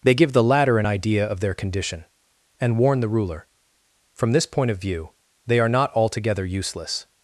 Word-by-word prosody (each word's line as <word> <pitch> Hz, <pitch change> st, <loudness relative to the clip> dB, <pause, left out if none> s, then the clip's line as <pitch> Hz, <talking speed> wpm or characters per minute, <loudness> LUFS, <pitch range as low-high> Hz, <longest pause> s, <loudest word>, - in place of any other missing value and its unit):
They 130 Hz, -1 st, +7 dB
give 140 Hz, +2 st, +4 dB
the 120 Hz, -, +6 dB
latter 130 Hz, -1 st, +4 dB
an 105 Hz, -, 0 dB
idea 105 Hz, +1 st, 0 dB
of 105 Hz, -3 st, -6 dB
their 100 Hz, -2 st, -2 dB
condition, 95 Hz, -3 st, -6 dB, 0.5 s
and 120 Hz, -2 st, 0 dB
warn 135 Hz, +2 st, +4 dB
the 115 Hz, -, -1 dB
ruler. 105 Hz, -8 st, -3 dB, 0.7 s
From 120 Hz, -1 st, -1 dB
this 160 Hz, +2 st, +4 dB
point 140 Hz, -6 st, -1 dB
of 100 Hz, -4 st, -4 dB
view, 90 Hz, -5 st, -6 dB, 0.4 s
they 120 Hz, -1 st, +3 dB
are 115 Hz, -, +3 dB
not 130 Hz, +4 st, +2 dB
altogether 110 Hz, -3 st, 0 dB
useless. 95 Hz, +1 st, -5 dB
110 Hz, 190 wpm, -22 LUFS, 100-125 Hz, 0.7 s, They